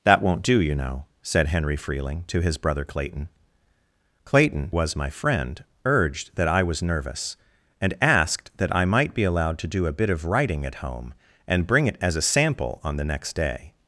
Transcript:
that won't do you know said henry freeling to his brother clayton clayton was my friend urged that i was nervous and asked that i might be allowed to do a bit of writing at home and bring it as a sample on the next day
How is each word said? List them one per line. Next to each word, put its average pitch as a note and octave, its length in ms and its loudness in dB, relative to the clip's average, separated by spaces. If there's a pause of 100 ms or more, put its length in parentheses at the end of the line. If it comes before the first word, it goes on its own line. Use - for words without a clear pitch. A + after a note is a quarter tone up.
that G2 180 6
won't F2 200 2
do B2 180 4
you D2+ 140 2
know C2 320 -4 (160)
said D#2+ 260 2
henry D2+ 280 0
freeling C#2+ 520 -6
to F2 140 -2
his E2 160 0
brother D2 260 -2
clayton C#2+ 460 -6 (960)
clayton F#2+ 480 2
was E2 240 0
my C#2+ 140 -2
friend D2+ 540 -2 (220)
urged G2+ 500 0
that F2 120 2
i F2+ 160 2
was E2 200 -2
nervous D#2+ 540 -4 (440)
and F#2+ 200 0
asked A#2+ 560 2
that F#2+ 180 0
i F2+ 100 4
might A#2 300 2
be A2+ 80 0
allowed E2 360 0
to - 80 -8
do F2+ 200 0
a D#2 60 -2
bit G#2 180 0
of E2 140 -2
writing E2+ 400 0
at C2 100 -6
home B1 380 -10 (340)
and F2+ 200 0
bring C3 200 4
it G#2+ 160 0
as F2 160 0
a D#2 60 0
sample C#3+ 600 0
on D2 140 -2
the D2 80 -2
next D2 300 -4
day D2 400 -4 (120)